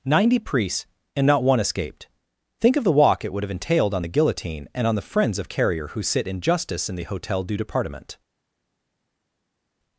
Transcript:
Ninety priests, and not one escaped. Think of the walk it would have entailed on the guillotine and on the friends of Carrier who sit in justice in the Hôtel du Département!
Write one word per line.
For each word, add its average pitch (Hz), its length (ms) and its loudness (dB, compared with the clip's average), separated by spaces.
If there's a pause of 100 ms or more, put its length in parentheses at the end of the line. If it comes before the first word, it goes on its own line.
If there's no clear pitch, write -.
Ninety 214 360 2
priests, - 480 -2 (280)
and 139 120 2
not 143 160 4
one 131 160 4
escaped. - 480 -6 (520)
Think 254 160 4
of 277 80 0
the 208 80 4
walk 135 320 4
it 95 80 -6
would 101 120 -4
have 98 80 -6
entailed 104 420 0
on 90 100 -2
the 85 60 -6
guillotine 90 680 -2
and 120 140 -2
on 110 80 2
the 101 60 -2
friends 127 360 0
of 92 120 -8
Carrier 87 380 0
who 107 140 -6
sit 117 260 -2
in 95 120 -4
justice 160 480 -2
in 95 80 -6
the 85 100 -6
Hôtel 95 400 -4
du 104 120 -2
Département! 98 600 -4 (1800)